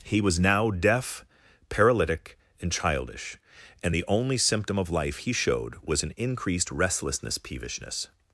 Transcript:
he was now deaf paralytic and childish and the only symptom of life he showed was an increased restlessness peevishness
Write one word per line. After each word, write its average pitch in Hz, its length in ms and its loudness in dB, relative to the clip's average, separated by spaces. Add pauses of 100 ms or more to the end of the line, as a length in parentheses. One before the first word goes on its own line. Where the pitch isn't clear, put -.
he 104 180 2
was 90 180 4
now 101 320 4
deaf 104 540 2 (440)
paralytic 104 680 2 (220)
and 87 120 -2
childish 67 680 -4 (460)
and 87 120 2
the 85 140 0
only 123 300 2
symptom 104 400 0
of 90 120 0
life 73 280 -2
he - 140 -6
showed 58 520 -2
was 78 200 0
an 76 120 -8
increased 113 540 -2
restlessness 73 680 -2
peevishness - 720 -10 (260)